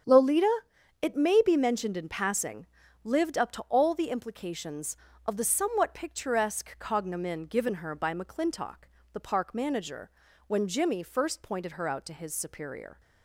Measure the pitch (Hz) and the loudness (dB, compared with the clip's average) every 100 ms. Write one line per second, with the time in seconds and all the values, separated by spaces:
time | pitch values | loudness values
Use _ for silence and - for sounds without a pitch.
0 | - 262 262 302 403 453 _ _ _ _ | 10 8 8 4 4 2 _ _ _ _
1 | 302 294 311 415 415 320 247 240 220 180 | -4 2 6 6 6 4 4 0 -2 -6
2 | 160 - 196 202 147 107 - _ - _ | -8 -2 -2 -2 -6 -10 -18 _ -20 _
3 | 214 277 330 285 240 - - 247 311 330 | 0 0 2 0 -2 -4 0 4 4 2
4 | 302 247 226 - 180 165 165 147 151 - | -2 -2 -6 -10 -8 -8 -8 -8 -10 -12
5 | - - - 202 233 - 403 453 330 - | -18 -8 -8 -4 0 0 0 2 0 0
6 | 330 - 269 233 214 - - - - 214 | -10 -8 0 0 0 -4 -12 -16 -4 -2
7 | 185 175 175 165 156 226 240 185 160 151 | -2 -4 -4 -6 -2 -2 0 -4 -6 -4
8 | 160 170 185 - 330 - - - - _ | -4 -4 -8 -4 -4 -4 -10 -12 -20 _
9 | _ - - 196 175 220 277 254 156 127 | _ -14 -2 -2 -2 -4 -2 -2 -4 -12
10 | - _ _ _ _ 214 202 226 349 190 | -14 _ _ _ _ 0 0 0 0 -2
11 | 170 - 311 - - 185 175 160 165 135 | -4 -2 -2 -4 -6 -6 -6 -6 -4 -4
12 | - 156 160 - 170 - 147 92 50 - | -8 -12 -8 -8 -8 -10 -10 -10 -14 -18
13 | _ _ | _ _